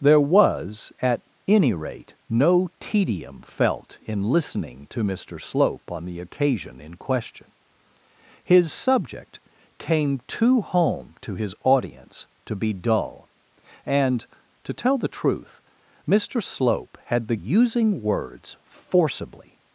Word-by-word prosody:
There 150 Hz, +1 st, +7 dB
was, 140 Hz, -, +3 dB
at 125 Hz, -2 st, +1 dB, 0.3 s
any 195 Hz, -, +5 dB
rate, 80 Hz, -4 st, -9 dB
no 175 Hz, +10 st, +4 dB
tedium 100 Hz, -, -2 dB
felt -, -, -2 dB
in 105 Hz, -3 st, -3 dB
listening 105 Hz, -, -2 dB
to 120 Hz, -, -3 dB
Mister 95 Hz, -2 st, -4 dB
Slope -, -, -1 dB
on 85 Hz, -1 st, -6 dB
the 90 Hz, -1 st, -8 dB
occasion 95 Hz, -, -3 dB
in 80 Hz, +3 st, -15 dB
question. 130 Hz, +5 st, -5 dB, 0.9 s
His 180 Hz, -3 st, +5 dB
subject 190 Hz, -, -1 dB, 0.4 s
came 150 Hz, -4 st, 0 dB
too 245 Hz, +2 st, +3 dB
home 180 Hz, -4 st, 0 dB
to 100 Hz, -, -7 dB
his 100 Hz, 0 st, -4 dB
audience 125 Hz, -, 0 dB, 0.2 s
to -, -, -5 dB
be 110 Hz, +2 st, -1 dB
dull; 110 Hz, +4 st, -2 dB, 0.6 s
and, 130 Hz, -4 st, +1 dB, 0.4 s
to -, -, -5 dB
tell 265 Hz, +3 st, +1 dB
the -, -, -2 dB
truth, -, -, -3 dB, 0.5 s
Mister 215 Hz, +4 st, +2 dB
Slope 130 Hz, -, -1 dB
had 120 Hz, -2 st, -1 dB
the 115 Hz, -, +1 dB
using 215 Hz, -, +2 dB
words 105 Hz, -1 st, -4 dB
forcibly. 170 Hz, -5 st, -2 dB
130 Hz, 125 wpm, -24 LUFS, -, 0.9 s, There